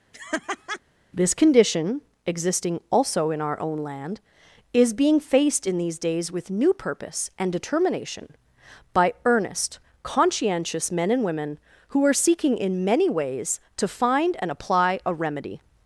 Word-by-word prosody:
This 180 0 +3
condition 235 - +4 0.3
existing 175 0 -1
also 180 - +2
in 155 -1 -4
our 150 -1 -4
own 155 -1 -5
land 145 +8 -9 0.5
is 245 -1 +5
being 295 +6 +4
faced 285 0 +2
in 185 -2 -1
these 170 -2 -4
days 165 0 -3
with 175 0 -8
new 270 - +3
purpose - - -6
and 190 -1 -2
determination 300 - -2 0.6
by 180 -1 +4
earnest, 240 -2 +1 0.2
conscientious 195 - 0
men 175 +4 0
and 250 +1 +2
women 150 -6 -4 0.3
who 280 +1 +2
are 280 0 +5
seeking 310 -5 +3
in 185 -2 -2
many 235 - +3
ways 140 - -2 0.2
to 210 - -1
find 275 - +1
and - - -4
apply 185 0 +1
a 180 - -1
remedy. 155 -4 -6
185 Hz, 140 wpm, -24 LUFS, 170-265 Hz, 0.6 s, is